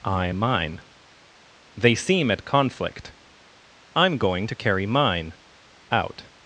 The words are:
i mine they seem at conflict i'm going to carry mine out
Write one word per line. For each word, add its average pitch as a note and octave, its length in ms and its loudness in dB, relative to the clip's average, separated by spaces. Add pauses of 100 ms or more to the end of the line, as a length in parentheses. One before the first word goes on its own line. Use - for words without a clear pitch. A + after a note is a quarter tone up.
i F#2 280 -2
mine F#2 520 -2 (960)
they A#2 180 4
seem E3 360 2
at F#2+ 140 0
conflict - 680 -2 (800)
i'm E3+ 220 2
going G2 300 0
to - 80 -6
carry G2 300 0
mine G2+ 480 0 (580)
out G2 340 -2 (200)